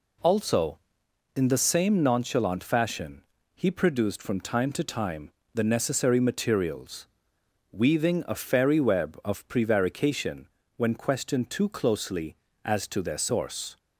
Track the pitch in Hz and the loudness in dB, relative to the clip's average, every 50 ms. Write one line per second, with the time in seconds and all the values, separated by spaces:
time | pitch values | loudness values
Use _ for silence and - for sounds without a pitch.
0 | _ _ _ _ - 165 196 214 - - - 95 82 78 - _ _ _ _ _ | _ _ _ _ 2 4 4 4 2 2 2 2 2 0 -4 _ _ _ _ _
1 | _ _ _ _ _ _ _ 135 131 123 131 127 - - - 170 180 202 214 185 | _ _ _ _ _ _ _ 0 2 4 4 2 2 2 2 2 2 4 2 4
2 | 151 131 120 120 120 - - 131 107 92 92 92 - - - 117 117 104 - - | 4 4 4 2 0 0 0 0 2 2 -2 -2 -2 0 2 2 2 0 -2 -8
3 | 87 73 69 71 _ _ _ _ _ _ _ _ - 190 180 - 190 180 143 120 | -10 -10 -12 -18 _ _ _ _ _ _ _ _ -2 -2 0 2 0 0 2 2
4 | 110 104 95 - - - 101 92 - - - 120 127 139 135 - 165 - - 120 | 0 0 -2 -6 -6 -6 -6 -4 -4 -2 -2 -2 -2 -2 -4 -6 -6 -6 -4 -4
5 | 107 92 80 76 76 - _ _ _ _ _ 117 107 110 117 117 - - 147 - | -4 -4 -6 -8 -12 -16 _ _ _ _ _ -2 0 2 0 0 0 -2 -2 0
6 | - 127 123 123 127 123 117 - - 123 110 98 90 80 73 65 64 - - - | 2 2 4 4 2 0 -2 -2 0 0 2 2 0 -2 -4 -8 -12 -16 -18 -18
7 | - _ _ _ _ _ _ _ _ _ _ _ _ _ - 92 113 139 160 156 | -18 _ _ _ _ _ _ _ _ _ _ _ _ _ -2 2 2 2 4 4
8 | 151 170 175 175 - - - - - - - 123 131 139 151 160 139 113 98 90 | 2 0 0 0 -2 -4 -8 -8 -2 0 2 4 4 4 2 4 4 4 2 2
9 | 78 76 78 - - 101 98 - - _ - 127 113 107 110 101 92 90 - - | 0 -2 -8 -8 -6 -6 -6 -6 -8 _ -2 0 2 2 2 2 2 0 0 0
10 | - 147 139 - - 90 73 67 67 _ _ _ _ _ _ - 120 117 113 - | -2 -2 -2 -2 -6 -6 -6 -8 -16 _ _ _ _ _ _ -2 -2 -2 -2 -2
11 | - - 135 127 - - 147 127 117 _ - - 208 101 - - - 123 107 - | 0 -2 -2 -2 -2 -2 -2 -2 -2 _ -2 -2 -2 -2 -2 0 0 0 0 0
12 | - - 101 87 80 78 - _ _ _ _ _ _ 110 107 101 - - - 104 | -2 -6 -6 -6 -6 -8 -12 _ _ _ _ _ _ -2 -2 -2 -4 -4 -6 -4
13 | 87 85 76 - - - 123 98 69 - - - - - - _ _ _ _ | -4 -4 -4 -4 -4 -2 -2 -2 -2 -4 -8 -12 -12 -12 -14 _ _ _ _